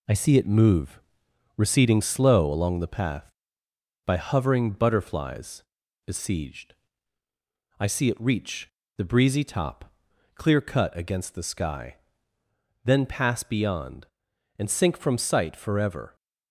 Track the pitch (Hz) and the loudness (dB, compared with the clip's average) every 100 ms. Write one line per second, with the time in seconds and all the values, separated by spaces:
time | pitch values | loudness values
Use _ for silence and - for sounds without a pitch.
0 | - 104 - 135 - 104 110 87 67 - | 0 0 4 4 4 6 6 6 0 -14
1 | _ _ _ _ _ - 107 - 120 107 | _ _ _ _ _ -2 0 4 4 4
2 | - - 131 113 73 76 87 87 85 - | 2 2 4 4 4 0 -2 -2 -4 -4
3 | 87 71 - _ _ _ _ _ _ _ | -6 -6 -12 _ _ _ _ _ _ _
4 | - 90 - 139 127 127 117 98 117 110 | -4 -4 0 -2 2 0 0 0 2 2
5 | - 80 67 67 - - _ _ _ _ | -2 -8 -8 -10 -14 -20 _ _ _ _
6 | - 92 - 87 69 - - _ _ _ | -10 -8 -4 -4 -4 -12 -20 _ _ _
7 | _ _ _ _ _ _ _ _ 101 - | _ _ _ _ _ _ _ _ -4 0
8 | 131 - 120 117 - - - _ _ - | 0 0 0 -2 -4 -12 -14 _ _ -10
9 | 92 120 131 139 143 - 71 - - _ | 0 4 4 2 -4 -6 -6 -8 -20 _
10 | _ _ _ - 160 151 - 135 95 85 | _ _ _ -4 2 2 2 -2 -2 -4
11 | 85 92 - - 85 - 85 69 60 - | -6 -6 -6 -10 -10 -6 -6 -6 -12 -18
12 | _ _ _ _ _ _ _ _ 120 139 | _ _ _ _ _ _ _ _ 0 0
13 | 131 - 123 120 - 107 104 87 65 64 | 0 -2 -2 -2 -4 -2 -2 -2 -8 -16
14 | - _ _ _ _ - 107 - 180 - | -20 _ _ _ _ -10 -6 0 0 0
15 | 151 120 - 139 82 - - 101 104 82 | -2 -2 0 -2 -2 -6 -4 -2 -2 -6
16 | 55 _ _ _ _ | -14 _ _ _ _